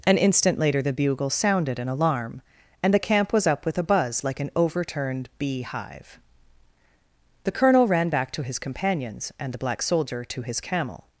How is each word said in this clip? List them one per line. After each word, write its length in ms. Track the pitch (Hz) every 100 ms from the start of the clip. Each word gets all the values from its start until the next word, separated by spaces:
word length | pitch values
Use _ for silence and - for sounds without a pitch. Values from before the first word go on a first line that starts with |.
An 120 | - 196
instant 400 | 196 185 190 -
later 240 | 151 139
the 120 | 135
bugle 360 | 135 143 135 139
sounded 500 | - 208 190 143 123
an 80 | 123
alarm, 540 | 135 160 131 113 131 _ _ _ _
and 120 | 185
the 60 | 196
camp 320 | - 208 202
was 140 | 220
up 200 | 180 143
with 120 | 165 170
a 60 |
buzz 400 | 165 196 127 117
like 160 | 135 135
an 120 | 143
overturned 760 | - 165 175 170 147 135 131 127 _
bee 240 | 143 131
hive. 580 | 117 120 101 - - - _ _ _ _ _ _ _ _ _ _ _ _
The 80 | -
Colonel 360 | - 262 262 240
ran 220 | 170 170
back 220 | 147 131
to 120 | -
his 160 | 117 127
companions, 720 | 139 131 196 175 120 123 - -
and 140 | 135
the 40 | 120
black 240 | 127 117
soldier 420 | - 170 135 123
to 160 | 120 -
his 180 | 120 117
camel. 460 | - 180 131 87 _ _